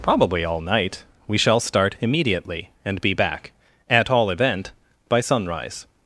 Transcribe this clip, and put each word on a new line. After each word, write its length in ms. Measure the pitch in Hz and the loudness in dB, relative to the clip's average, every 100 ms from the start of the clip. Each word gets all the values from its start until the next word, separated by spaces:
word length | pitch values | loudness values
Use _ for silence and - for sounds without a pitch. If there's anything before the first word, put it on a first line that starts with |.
"Probably 420 | - 269 107 87 | 2 4 4 2
all 180 | 82 82 | 0 -4
night. 420 | 82 110 92 - - _ - | 0 0 -2 -8 -18 _ -4
We 100 | 107 | 0
shall 220 | - 113 | 2 2
start 360 | - 101 98 - | 2 0 0 -2
immediately, 720 | 117 151 139 90 - 85 90 _ | -2 0 0 -2 -4 -12 -12 _
and 160 | 101 98 | -8 -2
be 140 | 98 | -2
back, 400 | 95 92 78 - _ _ _ _ | 0 -2 -2 -14 _ _ _ _
at 200 | 120 113 | 2 4
all 200 | 123 104 | 2 2
event, 420 | 87 131 95 95 _ _ _ _ | 2 0 0 -8 _ _ _ _
by 100 | 120 | -2
sunrise." 720 | - 131 90 82 57 - - _ | 2 -2 -2 -6 -8 -14 -18 _